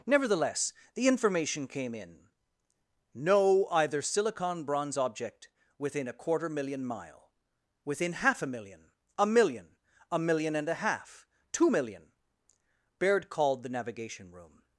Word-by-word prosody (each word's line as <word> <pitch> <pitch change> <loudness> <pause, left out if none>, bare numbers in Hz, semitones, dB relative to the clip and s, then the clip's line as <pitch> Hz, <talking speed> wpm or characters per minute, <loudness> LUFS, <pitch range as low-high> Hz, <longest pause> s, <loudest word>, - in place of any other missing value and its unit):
Nevertheless, 255 - +2 0.2
the 240 +5 +2
information 175 - +2
came 125 -3 -6
in. 90 -7 -15 0.9
No 195 - +5
either 150 -3 +2
silicon 180 -2 -1
bronze 145 0 -2
object 130 -5 -4 0.3
within 145 -1 -4
a 120 - -7
quarter 165 +4 -2
million 140 -3 -5
mile. 115 -8 -11 0.5
Within 175 +5 -2
half 255 +1 +2
a - - -2
million. 95 - -12 0.3
A 205 - +4
million. 125 - +3 0.3
A 170 - +1
million 160 -1 0
and 150 +2 -2
a 165 - +1
half. 215 +6 -4 0.3
Two 335 +1 +5
million... - - -2 0.9
Baird 195 0 +2
called 135 -5 +1
the 135 - -9
navigation 115 -6 -8
room. 85 -4 -23
150 Hz, 135 wpm, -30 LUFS, 125-185 Hz, 0.9 s, No